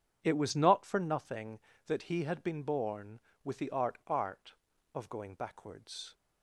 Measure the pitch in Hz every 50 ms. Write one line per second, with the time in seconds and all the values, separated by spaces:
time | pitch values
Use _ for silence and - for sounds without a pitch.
0 | _ _ _ _ - 170 147 151 147 - - 147 151 175 196 - - - - 196
1 | 180 160 156 139 - - 123 110 110 110 110 107 _ - - _ _ - 151 -
2 | - - 170 170 160 143 175 160 - 175 160 151 139 147 147 139 113 107 107 104
3 | 101 104 110 117 _ _ _ _ _ 139 123 - 147 131 123 135 127 117 - -
4 | _ - 151 135 107 95 95 _ _ - - _ _ _ _ _ _ _ - 139
5 | 110 - - 110 104 98 98 - - - - - - 107 85 - - - - -
6 | - - - _ _ _ _ _